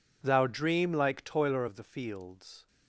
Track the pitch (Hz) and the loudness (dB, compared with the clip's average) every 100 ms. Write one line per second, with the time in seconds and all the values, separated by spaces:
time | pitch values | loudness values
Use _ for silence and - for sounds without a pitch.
0 | _ _ 131 135 131 110 160 170 175 160 | _ _ 4 4 4 0 0 2 2 2
1 | 139 139 - 156 143 131 120 101 - 123 | 0 0 -4 -2 0 0 -4 -8 -12 -8
2 | 120 98 92 92 - - _ _ | -8 -8 -12 -16 -20 -20 _ _